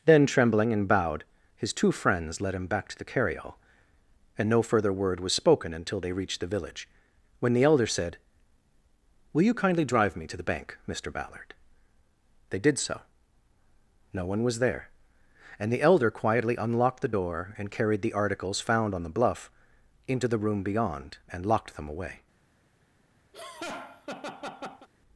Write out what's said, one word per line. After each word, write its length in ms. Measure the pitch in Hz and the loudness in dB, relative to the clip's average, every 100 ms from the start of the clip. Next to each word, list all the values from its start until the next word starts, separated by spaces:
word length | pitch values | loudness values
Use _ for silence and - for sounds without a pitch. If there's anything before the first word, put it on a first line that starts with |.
Then, 200 | - 156 | 8 8
trembling 480 | 139 - 120 107 113 | 8 6 4 4 2
and 140 | 107 98 | 0 4
bowed, 380 | 101 82 76 - _ _ _ | 2 2 -4 -10 _ _ _
his 160 | - | -6
two 180 | - 202 | 2 2
friends 500 | - 127 90 80 - | 2 0 0 -4 -6
led 140 | 98 | -4
him 100 | 92 | -4
back 220 | 92 104 - | -4 -4 -6
to 80 | - | -14
the 80 | |
carryall 520 | - 143 101 69 - - _ _ _ _ _ _ _ - | -6 -2 -2 -2 -10 -18 _ _ _ _ _ _ _ -4
and 100 | 110 | 2
no 140 | 117 | 2
further 320 | 110 113 101 | 4 2 2
word 260 | 95 98 90 | 0 -2 -2
was 140 | 90 | -2
spoken 400 | - 175 147 85 | 2 4 4 2
until 260 | 82 85 101 | -8 -6 -6
they 140 | 90 | -4
reached 260 | 92 92 - | -4 -6 -6
the 60 | 87 | -4
village, 420 | 98 73 - - _ _ _ _ _ | -4 -6 -14 -18 _ _ _ _ _
when 120 | 120 | 0
the 120 | 120 | 4
Elder 220 | 139 151 110 | 6 6 4
said: 300 | - 87 - _ _ _ _ _ _ _ _ _ _ _ | -2 -4 -8 _ _ _ _ _ _ _ _ _ _ _
"Will 80 | 147 | 2
you 100 | 214 | 2
kindly 320 | 240 190 170 | 4 2 2
drive 320 | 139 123 101 85 | 2 4 2 0
me 100 | 80 | -10
to 120 | 87 | -6
the 60 | |
bank, 340 | 85 80 - - - | -4 -4 -6 -14 -10
Mister 240 | 85 - | -8 -8
Ballard?" 440 | 73 - - - - _ _ _ _ _ _ _ _ _ | -8 -10 -14 -20 -20 _ _ _ _ _ _ _ _ _
They 100 | 95 | 2
did 200 | 139 135 | 2 2
so. 240 | - - - _ _ _ _ _ _ _ _ _ _ | -6 -8 -12 _ _ _ _ _ _ _ _ _ _
No 100 | 92 | -8
one 180 | 90 104 | -4 -2
was 160 | 120 117 | -2 0
there, 300 | 123 67 - _ _ _ _ _ - - | -2 -2 -12 _ _ _ _ _ -20 -6
and 120 | 104 | -4
the 120 | 120 | 2
Elder 280 | 151 180 113 | 6 6 4
quietly 460 | - 113 117 113 120 | 0 2 2 0 -2
unlocked 460 | 110 117 123 - | -2 2 0 0
the 140 | 123 | -4
door 420 | 107 90 82 92 104 | -2 -2 -6 -8 -10
and 140 | 104 | -10
carried 320 | - 110 107 | -2 0 0
the 100 | 110 | 0
articles 460 | 101 104 98 92 101 | 0 -2 -2 -4 -4
found 340 | - 113 107 | 0 0 0
on 80 | 92 | -4
the 80 | 85 | -4
bluff 400 | 82 117 92 - _ _ _ _ _ - | 0 0 0 -12 _ _ _ _ _ -6
into 200 | 127 120 | -2 0
the 100 | 113 | 0
room 240 | 107 104 | 0 -2
beyond 560 | 95 104 110 71 67 - _ | -2 -2 -2 -4 -12 -20 _
and 120 | 90 | -6
locked 320 | 92 110 - | 0 0 -2
them 140 | - 76 | -12 -10
away. 320 | 78 82 - _ _ _ _ _ _ _ _ _ _ _ - - - 330 208 - - - - 285 - 269 - 262 - 277 _ _ | -8 -10 -12 _ _ _ _ _ _ _ _ _ _ _ -20 -18 -10 -10 -10 -14 -16 -14 -10 -12 -10 -12 -12 -14 -14 -20 _ _